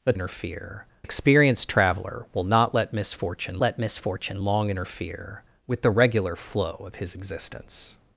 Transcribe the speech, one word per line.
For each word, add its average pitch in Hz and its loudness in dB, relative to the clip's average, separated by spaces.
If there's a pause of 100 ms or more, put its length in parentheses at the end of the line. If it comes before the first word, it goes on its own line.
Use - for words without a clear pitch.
But 123 2
interfere 92 -8 (160)
experienced 139 4
traveler 95 2
will 92 0
not 113 4
let 113 0
misfortune 95 -2
let 117 0
misfortune 101 -4
long 104 2
interfere 90 -8 (240)
with 123 -4
the 117 6
regular 107 4
flow - -4
of 90 -14
his 92 -8
existence. - -6 (180)